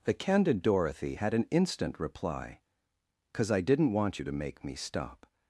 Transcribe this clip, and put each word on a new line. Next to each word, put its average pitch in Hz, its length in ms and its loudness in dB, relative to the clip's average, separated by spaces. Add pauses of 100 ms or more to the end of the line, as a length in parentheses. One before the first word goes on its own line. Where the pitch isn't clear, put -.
The 113 80 2
candid 175 480 2
Dorothy 80 540 0
had 104 220 -2
an 117 160 2
instant 156 480 0
reply. 71 640 -6 (720)
"'Cause 107 180 -2
I 98 100 4
didn't 135 320 4
want 104 280 0
you 73 60 -6
to 71 80 -4
make 71 320 -6
me 69 120 -10
stop." - 500 -8 (240)